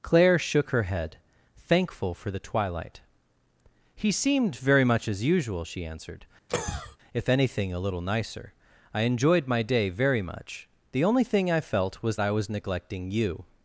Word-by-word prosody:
Claire 175 Hz, +1 st, +6 dB
shook 145 Hz, -2 st, +1 dB
her 120 Hz, -3 st, +2 dB
head, 85 Hz, -5 st, -5 dB, 0.5 s
thankful 170 Hz, -, +1 dB
for 100 Hz, +3 st, -7 dB
the 95 Hz, -, -6 dB
twilight. 95 Hz, -5 st, -4 dB, 0.9 s
"He 210 Hz, 0 st, 0 dB
seemed 255 Hz, -, +2 dB
very 135 Hz, +1 st, +5 dB
much 115 Hz, -3 st, +2 dB
as 105 Hz, -1 st, -3 dB
usual," 125 Hz, -, +1 dB
she 90 Hz, +1 st, -8 dB
answered; 80 Hz, -1 st, -13 dB, 0.9 s
"if 120 Hz, 0 st, -4 dB
anything 125 Hz, -8 st, +2 dB
a 90 Hz, -, -5 dB
little 90 Hz, -2 st, -4 dB
nicer. 105 Hz, +4 st, -4 dB, 0.4 s
I 110 Hz, -, 0 dB
enjoyed 135 Hz, +7 st, +3 dB
my 120 Hz, -2 st, +1 dB
day 110 Hz, -5 st, +1 dB
very 125 Hz, +4 st, +1 dB
much. 85 Hz, -, -11 dB, 0.2 s
The 135 Hz, +5 st, +1 dB
only 240 Hz, +6 st, +4 dB
thing 205 Hz, -6 st, +1 dB
I 165 Hz, -1 st, +2 dB
felt 95 Hz, -3 st, -3 dB
was 110 Hz, -2 st, -1 dB
I 100 Hz, 0 st, +1 dB
was 105 Hz, -1 st, -1 dB
neglecting 95 Hz, -3 st, -6 dB
you." 105 Hz, -3 st, -2 dB
115 Hz, 165 wpm, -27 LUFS, 95-145 Hz, 0.9 s, Claire